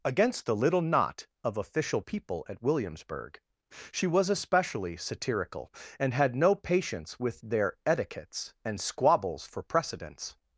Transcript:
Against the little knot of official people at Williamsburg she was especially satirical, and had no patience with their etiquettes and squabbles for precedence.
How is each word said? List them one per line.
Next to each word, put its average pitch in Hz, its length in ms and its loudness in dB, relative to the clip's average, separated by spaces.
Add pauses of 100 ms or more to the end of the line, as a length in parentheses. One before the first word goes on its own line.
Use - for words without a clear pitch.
Against 190 440 2
the 113 80 2
little 165 260 4
knot 156 460 0 (160)
of 107 160 -2
official 123 420 -2
people 92 480 -6
at 101 160 -10
Williamsburg 80 800 -4 (500)
she - 160 -2
was 180 220 4
especially 131 680 0
satirical, 92 800 -4 (260)
and 135 140 0
had 127 240 2
no 180 180 6
patience 170 640 -2
with 123 220 -4
their 107 440 0
etiquettes - 760 -4
and 107 160 -4
squabbles 104 680 2
for - 160 -10
precedence. - 760 -6 (220)